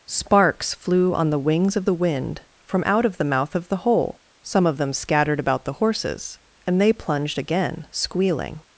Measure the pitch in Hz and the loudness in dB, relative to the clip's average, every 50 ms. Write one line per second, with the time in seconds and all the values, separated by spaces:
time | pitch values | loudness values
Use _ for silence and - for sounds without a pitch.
0 | _ - - - - - 208 202 190 160 - - - - - - - 185 180 185 | _ -8 -8 -8 0 4 4 6 6 4 2 -2 -8 -8 -8 -6 -2 2 2 4
1 | 180 185 180 - 165 156 151 143 135 151 156 165 185 196 196 208 185 190 185 165 | 4 2 2 2 0 0 0 0 2 2 2 2 2 2 0 0 0 0 0 2
2 | 175 175 147 131 131 117 151 - - _ _ _ _ - - 190 - 185 196 220 | 0 0 0 -2 -4 -6 -8 -10 -12 _ _ _ _ -2 -2 -2 0 2 2 2
3 | 233 214 180 - - 143 139 131 139 - - 175 175 _ 190 180 - 240 233 175 | 2 0 0 -2 -2 0 0 0 0 -2 -4 -6 -4 _ -6 -2 0 2 2 2
4 | - - - _ _ _ _ _ _ - - 196 180 170 143 131 143 139 135 - | 0 -2 -6 _ _ _ _ _ _ -2 0 2 2 2 2 0 -2 -2 -2 -6
5 | - - 156 147 147 151 151 143 131 139 131 127 - - 139 - 220 220 214 - | -2 0 2 2 2 2 0 0 0 0 -2 0 -2 -8 -4 0 0 0 0 -2
6 | - - - - - - - - _ _ _ _ _ - 180 185 202 220 220 - | -4 -6 -6 -6 -10 -14 -16 -18 _ _ _ _ _ 0 2 4 4 2 2 0
7 | - - 151 143 147 147 - - 139 - 160 185 175 - - - 151 - - - | -2 -2 -2 -2 -2 -4 -4 -6 -4 -2 -2 0 0 -2 -4 -8 -14 -12 -8 -8
8 | - - - 180 190 190 160 131 73 - 147 156 - _ _ | -8 -4 -2 0 0 0 0 -2 -4 -8 -10 -14 -16 _ _